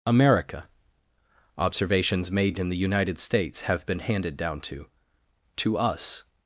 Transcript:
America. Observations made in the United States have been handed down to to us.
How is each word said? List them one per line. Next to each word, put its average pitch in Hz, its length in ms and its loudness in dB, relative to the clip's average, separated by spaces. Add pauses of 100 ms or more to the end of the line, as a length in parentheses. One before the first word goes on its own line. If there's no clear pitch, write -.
America. 117 600 4 (920)
Observations 92 720 0
made 98 260 0
in 90 120 -2
the 90 80 -2
United 95 420 0
States 92 420 -2
have 90 240 -2
been 90 140 -4
handed 90 360 -4
down 80 260 -4
to 65 260 -10 (720)
to 110 200 -2
us. 92 460 -2 (220)